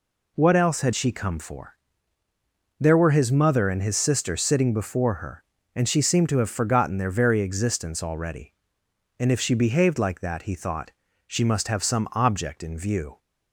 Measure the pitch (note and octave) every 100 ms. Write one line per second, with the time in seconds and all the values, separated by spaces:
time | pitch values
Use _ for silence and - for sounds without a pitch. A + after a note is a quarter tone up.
0 | _ _ _ - D#3+ F3+ F3 D3 C3+ G#2+
1 | B2+ - G2+ D#2+ - C#2+ - _ _ _
2 | _ _ _ _ _ _ _ _ C#3+ E3
3 | E3+ D3+ A#2+ C#3 D#3 C3 G2 F#2 G2+ G2
4 | - C#3 - D#2+ - C#3 B2+ G#2+ - B2+
5 | B2 F2 C#2+ B1 _ _ _ - B2 D3+
6 | C#3 F3 E3 C#3 A2 - A2 B2 D#2+ F#2+
7 | F#2+ F#2+ A#2+ A2 G2 F#2+ A#2+ - E2+ D#2+
8 | E2+ D#2+ E2 C#2 - _ _ _ _ _
9 | _ _ B2+ B2+ - A#2 A#2+ C#3 F3+ D3
10 | G2 F2+ F2+ E2 - F#2 F#2+ D#2+ - _
11 | _ _ _ - A#2 G#2+ - G#2+ - A#2
12 | G#2+ A2 B2 F#2+ E2 - E2 D#2+ G2 G2+
13 | C#2+ - _ _ _